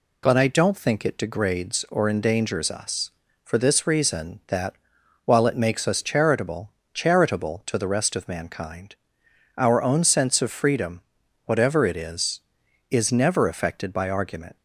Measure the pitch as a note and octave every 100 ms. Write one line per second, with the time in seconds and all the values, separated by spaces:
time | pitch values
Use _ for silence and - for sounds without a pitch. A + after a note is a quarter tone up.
0 | _ _ C#3 B2+ C3+ E3 F#3 G3 - G#2+
1 | - - A2 A2 G2 F2+ F#2 - - -
2 | G#2+ G#2 A2+ A2+ A2 F2 - - - -
3 | - _ _ _ - A#2 B2+ C#3+ - D#3
4 | C#3 E2 E2 G2 _ F#2+ F#2+ _ _ _
5 | _ _ - A#2 A#2 B2+ A2+ A2 - G2
6 | - D3 D#3+ C3 F2+ E2 G#2+ _ _ -
7 | E3 F3+ D#3+ F#2 D#2+ F2 - G2+ F#2+ G2+
8 | - F#2+ - F2 E2 - D#2+ E2+ G2 -
9 | _ _ _ _ _ - B2 A#2 B2+ D3+
10 | E3+ - C3 - A#2+ - C#3+ C#3 F2 F2
11 | _ _ _ _ - A2+ B2+ D#3 G#2+ E2
12 | D#2+ E2+ - - _ _ _ _ _ A#2+
13 | G#2+ A#2+ C#3+ F3 G2+ - F2 - F#2+ F#2+
14 | F#2+ F#2+ F#2+ E2 E2 -